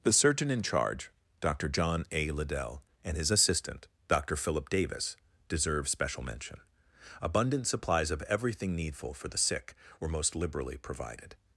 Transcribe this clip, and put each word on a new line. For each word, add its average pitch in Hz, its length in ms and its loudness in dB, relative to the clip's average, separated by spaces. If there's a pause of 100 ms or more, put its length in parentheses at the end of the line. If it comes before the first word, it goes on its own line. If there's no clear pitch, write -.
The 110 100 6
surgeon 147 360 6
in 123 140 0
charge, 53 480 0 (300)
Doctor 78 260 0
John 82 460 2
A. 78 180 0
Liddell, 71 500 -4 (220)
and - 140 -2
his 78 140 2
assistant, - 580 2 (180)
Doctor 78 300 2
Philip 78 320 -2
Davis, - 480 -2 (320)
deserve 76 400 0
special - 340 -4
mention. 60 380 -10 (600)
Abundant 123 460 2
supplies 82 420 2
of 76 120 -2
everything 104 560 0
needful 76 360 -4
for - 140 -10
the - 120 -2
sick - 360 0 (260)
were 80 100 -2
most 78 260 0
liberally 71 420 -2
provided. - 600 -10 (180)